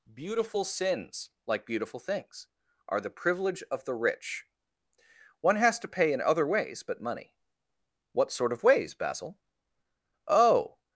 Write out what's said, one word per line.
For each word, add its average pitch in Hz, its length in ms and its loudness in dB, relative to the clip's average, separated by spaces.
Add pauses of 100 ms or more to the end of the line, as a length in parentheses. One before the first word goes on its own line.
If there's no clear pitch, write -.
(120)
Beautiful 202 520 -2
sins, 180 640 -4 (160)
like 110 200 -2
beautiful 110 340 -4
things, - 480 -8 (400)
are 104 140 0
the 98 80 -8
privilege 180 640 -2
of 123 140 -6
the 131 100 -4
rich." - 500 -2 (920)
"One 190 160 2
has 226 240 4
to - 80 -8
pay 165 260 2
in 127 80 -2
other 156 240 4
ways 170 380 -4
but - 180 -6
money." - 340 -8 (760)
"What 135 200 0
sort 120 200 -2
of 120 120 -6
ways, 208 300 4
Basil?" - 460 -6 (880)
"Oh! 202 520 4 (160)